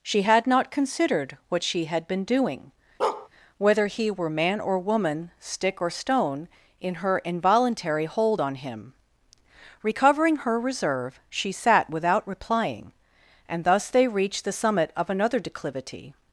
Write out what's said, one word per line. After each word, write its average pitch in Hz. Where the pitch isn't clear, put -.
She 202
had 220
not 254
considered 262
what 175
she 165
had 165
been 190
doing; 214
whether 208
he 214
were 180
man 170
or 190
woman, 175
stick -
or 170
stone, 170
in 180
her 190
involuntary 175
hold 220
on 139
him. 127
Recovering 285
her 233
reserve, 151
she -
sat -
without 170
replying, 196
and 170
thus 190
they 254
reached 202
the 196
summit 196
of 170
another 208
declivity. 143